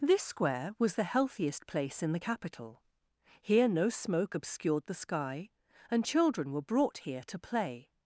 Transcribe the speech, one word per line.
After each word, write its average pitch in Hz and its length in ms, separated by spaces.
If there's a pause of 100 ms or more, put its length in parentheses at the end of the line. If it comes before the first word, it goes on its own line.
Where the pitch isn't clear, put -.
This 359 200
square 139 560
was 226 160
the - 80
healthiest 196 640
place 139 340
in 160 100
the 170 80
capital; 156 680 (580)
here 226 260
no 185 220
smoke 190 480
obscured 151 500
the - 160
sky, 147 480 (400)
and 233 160
children 277 480
were 147 80
brought - 480
here 127 160
to - 140
play. 143 500 (160)